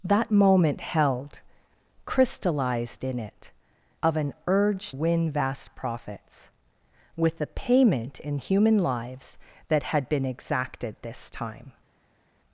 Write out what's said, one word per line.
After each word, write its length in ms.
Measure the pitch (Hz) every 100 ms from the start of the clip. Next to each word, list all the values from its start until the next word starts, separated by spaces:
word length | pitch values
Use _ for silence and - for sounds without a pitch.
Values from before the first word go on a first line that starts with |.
That 280 | 175 202 -
moment 500 | 202 196 190 160 -
held 600 | - 165 143 127 143 - - _ _ _ _ _
crystallized 960 | - - 254 - 180 147 127 120 120 -
in 160 | 131 123
it 320 | 110 _ - _ _ _ _ _
of 120 | 160
an 200 | 156 143 - -
urge 480 | 196 208 190 -
win 400 | 131 165 170 165
vast 460 | 143 135 135 - -
profits, 720 | 127 117 - 104 _ - - _ _ _ _ _ _
with 260 | - 160 -
the 60 | 151
payment 720 | - - 254 247 135 123 -
in 180 | 147 143
human 440 | - 190 214 220
lives 540 | 156 123 120 127 - - - - -
that 160 | 156
had 240 | - 151 127
been 180 | 143 135
exacted 720 | 127 - 135 127 - 113 -
this 260 | 117 - -
time. 440 | - 113 110 135 _ _ _ _ _ _ _ _